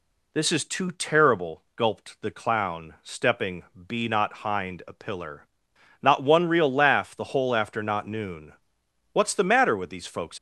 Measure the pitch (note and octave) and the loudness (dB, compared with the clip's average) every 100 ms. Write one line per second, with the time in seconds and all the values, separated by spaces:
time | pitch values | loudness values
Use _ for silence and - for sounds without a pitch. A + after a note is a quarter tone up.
0 | _ _ _ D3+ D#3 D#3 - - F#3 - | _ _ _ -4 0 -2 -2 -4 -6 -6
1 | - D3+ D3 G#2 E2+ D#2+ _ - A#2 G2 | 0 4 6 4 -4 -10 _ -2 0 0
2 | - - G#2+ - - A2+ G2 E2 D#2+ - | -14 -10 -10 -6 -2 0 -2 -6 -12 -20
3 | - - B2+ A#2 G2+ F2 - F#2 F2+ A#2 | -18 0 0 0 -4 -6 -14 -20 -10 -6
4 | A#2 G#2+ G#2 - G#2+ G#2 F#2 F2 - - | -2 0 0 -2 -4 -4 -4 -10 -16 -14
5 | - F#2+ D#2+ D2 _ _ _ _ _ _ | -10 -10 -10 -14 _ _ _ _ _ _
6 | C3 C#3 C3+ D#3+ F3 E3+ D3 C3 C#3+ A2+ | 2 2 4 4 4 2 2 4 4 4
7 | F#2+ - G#2+ C#3 B2+ A#2 G#2 A2+ G#2+ G#2 | 0 -10 -4 -2 0 0 0 -4 -2 -4
8 | G2+ A2 G2+ D#2+ D2+ _ _ _ _ _ | -4 -8 -8 -10 -16 _ _ _ _ _
9 | _ - G#3 - F#3 B3 A3 G#2 F2 F#2 | _ 0 0 0 2 4 4 0 -4 -10
10 | - - E2+ - | -8 -8 -8 -10